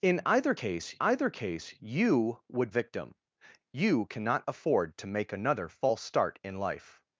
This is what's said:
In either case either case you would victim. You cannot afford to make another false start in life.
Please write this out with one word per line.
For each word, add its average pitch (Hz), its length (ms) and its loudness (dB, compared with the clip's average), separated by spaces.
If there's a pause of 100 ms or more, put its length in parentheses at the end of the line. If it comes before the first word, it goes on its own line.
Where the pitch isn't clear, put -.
In 180 240 4
either 254 300 4
case 90 480 -4
either 220 300 2
case 87 480 -8
you 127 680 2
would 123 220 -2
victim. 98 460 -4 (580)
You 139 340 2
cannot 117 420 -2
afford 98 480 0
to - 100 -12
make 104 260 -2
another 104 360 -2
false 117 340 0
start 98 400 -2
in 95 160 -8
life. - 460 -6 (140)